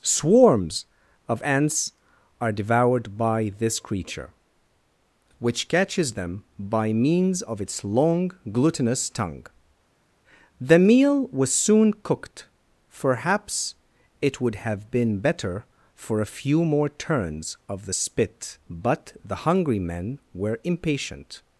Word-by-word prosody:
Swarms 145 - +5 0.4
of 115 -1 -3
ants 150 +2 +1 0.5
are 115 -2 -1
devoured 115 0 +1
by 110 -2 0
this 115 0 0
creature, 95 -6 -8 1.1
which 120 0 -2
catches 180 - +1
them 95 0 -9
by 110 +2 -2
means 175 +10 +2
of 115 -2 -8
its 95 -1 -6
long 165 - +1 0.2
glutinous 125 +1 +1
tongue. 70 -8 -7 1.1
The 165 +7 +7
meal 260 +7 +6
was 135 -6 0
soon 215 +5 +6
cooked; 210 0 -6 0.4
perhaps - - -1 0.5
it 140 -1 0
would 115 -5 -3
have 105 0 -6
been 115 -5 0
better - - -3 0.3
for 110 -1 -3
a 105 - -5
few 155 +4 +1
more 150 -2 +2
turns 110 - -4
of 100 0 -10
the 95 - -4
spit, - - -2
but 85 -1 -4
the - - -7
hungry 160 - +2
men 90 +10 -7
were 105 +5 -4
impatient. 165 -5 -4
120 Hz, 120 wpm, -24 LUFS, 105-160 Hz, 1.1 s, The